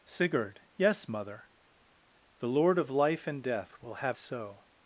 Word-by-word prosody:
Sigurd 135 Hz, -, 0 dB, 0.2 s
Yes, 205 Hz, +2 st, +4 dB
mother. 105 Hz, -2 st, -8 dB, 1.0 s
The 120 Hz, -, -4 dB
Lord 160 Hz, +8 st, +4 dB
of 165 Hz, -, 0 dB
life 150 Hz, +5 st, +2 dB
and 145 Hz, -4 st, -5 dB
death 125 Hz, -2 st, -4 dB
will -, -, -12 dB
have -, -, -2 dB
so. 105 Hz, -6 st, -3 dB
135 Hz, 150 wpm, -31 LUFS, 110-165 Hz, 1.0 s, Yes